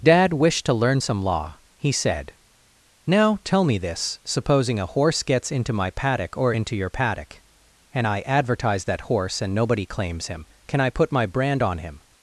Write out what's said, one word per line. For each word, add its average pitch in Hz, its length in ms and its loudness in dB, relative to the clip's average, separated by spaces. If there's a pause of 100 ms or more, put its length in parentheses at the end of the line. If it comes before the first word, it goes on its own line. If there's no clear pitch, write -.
Dad 170 300 6
wished 156 320 2
to 143 80 2
learn 123 280 2
some 104 220 -2
law. 78 340 -2 (200)
He 143 160 -2
said: 80 420 -4 (720)
"Now, 214 380 4
tell 190 200 2
me 120 140 2
this: 85 460 -6
supposing 127 560 0
a 92 60 -2
horse 147 380 0
gets - 280 -2
into 123 220 -2
my 95 160 0
paddock 123 480 -2
or 127 160 2
into 113 260 -2
your 92 120 -2
paddock 107 520 -4 (560)
and 117 100 2
I 101 220 0
advertise 120 600 0
that 90 160 -2
horse 95 380 -2
and 98 140 -4
nobody 110 320 0
claims 85 400 -6
him, 80 220 -12 (180)
can - 140 -2
I 131 100 2
put - 220 2
my 123 140 2
brand 131 360 0
on 92 160 0
him?" 76 240 -12 (220)